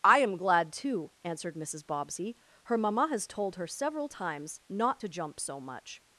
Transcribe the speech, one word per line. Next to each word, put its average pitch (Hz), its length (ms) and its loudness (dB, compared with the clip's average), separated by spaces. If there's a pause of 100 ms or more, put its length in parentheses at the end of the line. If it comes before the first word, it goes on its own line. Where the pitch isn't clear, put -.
"I 214 140 10
am 226 180 4
glad 170 380 4
too," 208 380 -4 (140)
answered 165 320 -4
Missus 156 260 -8
Bobbsey. 160 540 -4 (280)
"Her 233 120 2
mamma 220 320 4
has 233 180 -2
told 196 300 -4
her 175 100 -4
several 208 400 -4
times 156 640 -6
not 226 320 0
to 208 100 -6
jump 156 320 -8
so 139 220 -8
much." 127 420 -14 (160)